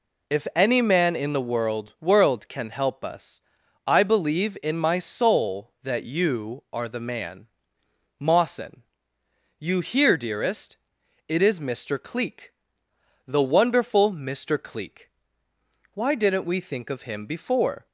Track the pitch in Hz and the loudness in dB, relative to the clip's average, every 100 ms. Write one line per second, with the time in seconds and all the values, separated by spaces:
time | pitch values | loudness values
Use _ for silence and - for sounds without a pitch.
0 | _ _ _ 147 - 160 214 247 226 185 | _ _ _ -4 -2 2 4 4 4 4
1 | 175 156 143 147 120 120 113 110 107 _ | 4 0 -2 -2 0 0 0 -2 -6 _
2 | 160 208 165 120 - 139 113 120 135 - | 2 6 6 2 -6 -10 -8 -2 -2 -2
3 | 95 76 - - _ _ _ _ - 160 | -10 -10 -16 -18 _ _ _ _ 2 2
4 | 196 220 151 160 208 196 156 165 160 180 | 4 2 2 0 -2 -4 -4 -2 0 -2
5 | - - 233 175 107 95 107 _ 131 120 | -4 0 2 4 0 -4 -10 _ -6 -6
6 | 113 147 175 120 107 127 _ 117 117 117 | -4 -2 -2 -2 -6 -12 _ -8 -6 -6
7 | 120 120 87 95 113 _ _ _ _ _ | -6 -6 -8 -12 -20 _ _ _ _ _
8 | _ _ 147 165 - - 85 - _ _ | _ _ 2 2 2 -6 -12 -16 _ _
9 | _ _ _ _ _ _ 156 185 - 254 | _ _ _ _ _ _ -2 -2 0 2
10 | 285 160 117 104 135 214 - - _ _ | 4 2 0 -2 -2 -4 -12 -18 _ _
11 | _ _ - 160 196 180 139 117 - 139 | _ _ -4 2 2 2 -6 -6 -4 -6
12 | - 240 220 - - _ _ _ _ _ | -4 -4 -4 -8 -20 _ _ _ _ _
13 | _ _ - 143 131 165 240 247 233 208 | _ _ -2 0 4 4 4 2 2 2
14 | 208 175 131 135 - 147 - 113 92 _ | 2 0 -8 -8 -2 -4 -4 -10 -10 _
15 | _ _ _ _ _ _ _ _ _ 196 | _ _ _ _ _ _ _ _ _ -4
16 | 254 285 202 190 175 185 - 127 117 135 | -2 2 2 2 -2 -4 -4 -8 -6 -10
17 | 127 104 107 165 - 254 147 - _ | -8 -8 -8 -10 -2 0 0 -2 _